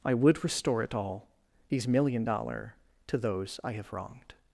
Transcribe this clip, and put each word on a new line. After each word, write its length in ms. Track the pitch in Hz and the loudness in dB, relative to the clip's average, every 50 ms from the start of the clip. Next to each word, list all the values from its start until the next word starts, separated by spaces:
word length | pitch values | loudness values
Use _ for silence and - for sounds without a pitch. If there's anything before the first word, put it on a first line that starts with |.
| _ | _
I 100 | 135 127 | 2 2
would 300 | 117 131 151 160 - - | 6 6 6 6 6 0
restore 400 | 165 - - - 165 123 113 113 | -4 -4 0 0 0 0 0 -2
it 120 | - - | -2 -2
all, 320 | 110 98 98 95 107 - _ _ _ _ _ _ _ _ _ | -4 -4 -4 -6 -8 -10 _ _ _ _ _ _ _ _ _
these 180 | 143 131 110 | -2 -2 2
million 380 | 123 123 131 147 139 123 117 113 | 2 4 4 4 4 2 0 0
dollar, 520 | 117 107 107 113 - 58 - 107 117 - _ _ _ _ _ _ | 0 -2 -2 -2 -4 -6 -6 -8 -10 -16 _ _ _ _ _ _
to 100 | - - | -4 -4
those 420 | 127 113 110 98 95 98 98 - - - | -2 0 0 0 -2 -4 -6 -8 -8 -8
I 100 | 120 110 | -8 -8
have 180 | 110 98 - | -8 -10 -8
wronged." 420 | - 92 95 107 113 127 - - - _ _ _ | -8 -8 -8 -10 -14 -18 -20 -20 -20 _ _ _